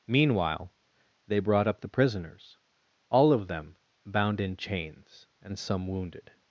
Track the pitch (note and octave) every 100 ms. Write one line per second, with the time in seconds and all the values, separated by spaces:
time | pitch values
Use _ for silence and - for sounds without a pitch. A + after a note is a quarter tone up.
0 | - B2+ D3+ G#2+ E2 D#2 F#2+ _ _ _
1 | _ _ _ G#2 G2 G#2 G#2 G#2 G2+ -
2 | C3+ G#2+ D#2+ - - _ _ _ _ _
3 | _ B2+ D3+ C3 F#2+ E2 D#2 - _ _
4 | G2+ G#2 G#2 G#2 F#2+ F#2 - F#2+ D#2 D2
5 | _ - _ _ G2+ G2 - F#2+ F#2 F#2+
6 | F2+ - - _ _